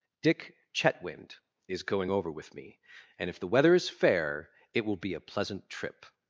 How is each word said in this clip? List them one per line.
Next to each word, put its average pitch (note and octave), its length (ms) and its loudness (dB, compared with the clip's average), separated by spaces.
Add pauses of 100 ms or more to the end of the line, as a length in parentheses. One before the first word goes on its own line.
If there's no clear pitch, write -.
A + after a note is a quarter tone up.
(200)
Dick - 340 0 (180)
Chetwynd - 640 -2 (320)
is F#2 160 -6
going F#2+ 280 0
over F#2+ 220 0
with D2+ 220 -14
me, C#2 260 -18 (380)
and F2+ 120 -4
if E2+ 100 -10
the F#2+ 80 -6
weather C#3 280 6
is F3 140 0
fair D#2 640 0 (240)
it A#2 100 2
will G#2 120 0
be F#2 180 -6
a D#2 60 -6
pleasant - 500 -6
trip." - 360 -10 (240)